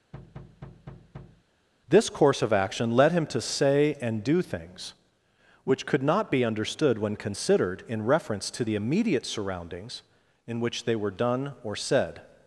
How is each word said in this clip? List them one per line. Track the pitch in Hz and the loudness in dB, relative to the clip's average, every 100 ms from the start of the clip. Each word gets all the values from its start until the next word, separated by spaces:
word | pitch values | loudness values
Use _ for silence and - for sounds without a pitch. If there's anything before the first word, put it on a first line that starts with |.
| _ - - - - _ - - - - - - - _ _ _ _ _ - | _ -20 -18 -18 -18 _ -20 -18 -18 -20 -18 -18 -18 _ _ _ _ _ 4
This | 190 - | 4 4
course | - 147 131 | 4 4 6
of | 120 | 2
action | 104 98 - 117 | 2 0 -2 2
led | 117 151 | 6 6
him | 175 151 | 4 -2
to | 123 | -4
say | - - 143 143 151 - | -4 0 2 4 2 0
and | 120 110 | -4 -2
do | 104 175 | 0 0
things | 170 90 82 92 - - _ _ _ _ _ _ | 0 -8 -10 -16 -16 -18 _ _ _ _ _ _
which | - 131 - | -2 0 0
could | 147 | 0
not | 139 185 214 | 2 0 0
be | 131 | 2
understood | 117 107 107 - 151 107 | 2 0 -4 0 2 2
when | 104 | -2
considered | 104 110 101 - 196 98 92 - | -4 -6 -6 0 2 2 -4 -8
in | 113 | -4
reference | 107 156 - 101 - | 2 0 0 -6 -6
to | - | -4
the | 113 | -2
immediate | 104 107 175 226 131 | 0 0 0 0 -2
surroundings | - - 98 90 85 87 110 - _ _ _ _ | -2 -6 -6 -6 -10 -12 -12 -16 _ _ _ _
in | - 117 | -8 -4
which | 117 - | -4 -2
they | - | -2
were | 113 104 | 0 -2
done | 98 120 123 139 135 | 0 0 0 -4 -8
or | 107 101 | -8 -8
said. | - 135 85 82 - - | 0 2 0 -6 -20 -20